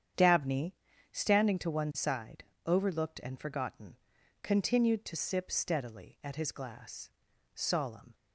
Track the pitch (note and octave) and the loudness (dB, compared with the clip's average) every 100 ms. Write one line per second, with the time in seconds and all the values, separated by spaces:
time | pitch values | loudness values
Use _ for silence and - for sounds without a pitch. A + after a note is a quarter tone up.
0 | _ - F3+ F3 C3+ C3+ E3 _ _ _ | _ 4 6 6 4 -2 -2 _ _ _
1 | _ - - G3+ G#3+ F#3 E3+ D3+ D3+ - | _ -6 4 4 4 2 0 -2 -2 -2
2 | - B2+ A2+ - - _ - F3+ G3 D#3+ | -2 -2 -6 -16 -20 _ 0 2 2 0
3 | D#3+ - - C3 D3+ C#3 B2+ _ G#2 - | -4 -4 -8 -6 -6 -4 -4 _ -16 -16
4 | _ _ _ _ - G3+ - A#3+ A#3 A3 | _ _ _ _ 2 2 4 4 4 2
5 | - - - F#3 - - - D#3 B2 A2 | -2 -8 -2 -2 -2 -6 0 -2 -2 -12
6 | F2 - C#3+ C#3+ D#3+ - B2+ A2 A#2 - | -16 -12 -8 -4 -6 -6 -10 -10 -14 -14
7 | - _ _ _ _ - - E3+ C3 G#2+ | -16 _ _ _ _ -8 -2 0 -2 -6
8 | - - _ | -18 -20 _